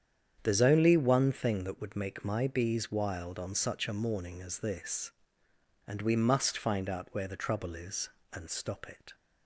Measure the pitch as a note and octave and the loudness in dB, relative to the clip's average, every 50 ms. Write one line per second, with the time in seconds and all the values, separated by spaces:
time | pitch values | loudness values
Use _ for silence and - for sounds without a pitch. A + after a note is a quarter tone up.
0 | _ _ _ _ _ _ _ _ - A2 G2 G2 A#2+ C3 D3+ D#3+ D#3+ E3+ E3+ E3 | _ _ _ _ _ _ _ _ 0 2 4 6 6 8 8 8 8 8 6 6
1 | C3+ B2 B2+ B2+ C3+ C3+ C3 - - A#2+ G#2+ F#2+ F#2 F#2+ - - G#2+ G2+ - G2+ | 6 4 6 6 6 4 2 0 0 0 0 0 -2 -6 -6 -8 -10 -8 -4 -4
2 | G2+ G2 - - - G#2 G#2 A2+ C3 C3+ C3+ C3 A#2+ A2+ A2+ A2+ G#2+ - G#2+ G#2 | -4 -4 -6 -6 -4 -2 0 0 0 0 0 0 0 2 0 -2 -4 -2 -2 -2
3 | G#2 G2+ F#2+ F2 F2 F2 F#2 F#2+ F2+ F#2 G2 - - B2 G#2+ - - - G#2+ G#2 | 0 0 -2 -4 -6 -8 -8 -8 -8 -6 -4 -2 -2 -2 -4 -4 -6 -6 -4 -2
4 | A2+ A#2 A2 F#2+ E2+ F2 F2 F2+ F2+ F2+ - - - A2 F#2+ E2 - - - - | -2 -2 -2 -2 -4 -8 -10 -10 -10 -10 -8 -4 -4 -4 -4 -4 -6 -8 -8 -8
5 | - - _ _ _ _ _ _ _ _ _ _ _ _ _ _ _ - G#2 G2 | -8 -12 _ _ _ _ _ _ _ _ _ _ _ _ _ _ _ -8 -8 -2
6 | G#2 A2 A#2 A2+ A2+ A#2+ C3+ C3+ - - - - - A2+ G#2 F#2+ F#2+ G2 F#2+ F2+ | 2 2 2 4 4 4 4 4 2 -2 -4 -2 -2 0 0 0 -2 -2 -4 -6
7 | - - - G#2 F#2+ F#2 F#2+ - - - A2+ G#2 - E2+ E2 E2 E2+ G2 - - | -8 -6 -6 -6 -6 -4 -6 -6 -4 -4 -2 -2 -4 -8 -8 -8 -10 -8 -8 -8
8 | - - _ _ _ _ - F#2+ E2+ D#2+ - - - - G2 - - - - _ | -8 -10 _ _ _ _ -14 -14 -10 -10 -10 -8 -6 -8 -8 -8 -12 -16 -16 _
9 | _ - - _ _ _ _ _ _ | _ -20 -20 _ _ _ _ _ _